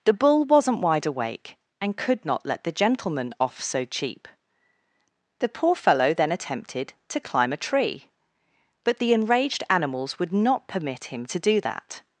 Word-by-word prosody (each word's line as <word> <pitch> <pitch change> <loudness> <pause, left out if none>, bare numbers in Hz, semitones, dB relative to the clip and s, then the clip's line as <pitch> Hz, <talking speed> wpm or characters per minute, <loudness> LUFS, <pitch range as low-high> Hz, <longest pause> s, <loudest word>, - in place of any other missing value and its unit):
The 220 - +7
bull 290 +7 +5
wasn't 275 -5 +5
wide 160 -4 +2
awake, 120 -7 -5 0.2
and 200 0 -3
could 255 -2 -1
not - - -2
let - - -4
the 170 - -3
gentleman 190 - 0
off 130 0 -1
so 130 -1 -2
cheap. 125 - -6 1.1
The 245 - 0
poor 330 +9 +2
fellow 130 - +4
then 160 -1 +1
attempted 175 - -6 0.2
to 300 - -2
climb 125 - +1
a - - -4
tree. 275 - -1 0.8
But 235 +1 +1
the 235 -1 +3
enraged 240 +4 +2
animals 140 -7 0
would 180 +1 -4
not 235 +6 +2
permit 140 -9 -6
him 120 -2 -9
to 180 - -4
do 210 +3 +3
that. - - -7
195 Hz, 165 wpm, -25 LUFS, -, 1.1 s, The